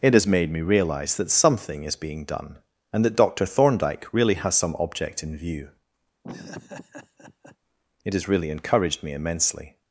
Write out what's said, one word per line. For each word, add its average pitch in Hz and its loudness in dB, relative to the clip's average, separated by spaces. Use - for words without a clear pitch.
It 131 6
has 101 8
made 90 2
me 80 -4
realise 80 0
that 92 -4
something 104 2
is 76 -6
being 78 -8
done 73 -10
and 110 2
that 110 0
Doctor 117 4
Thorndyke 110 2
really 113 2
has 92 0
some 82 0
object - -4
in 78 -8
view. 78 -8
It 101 -4
has 95 -4
really 90 0
encouraged 82 0
me 76 -8
immensely." 76 -4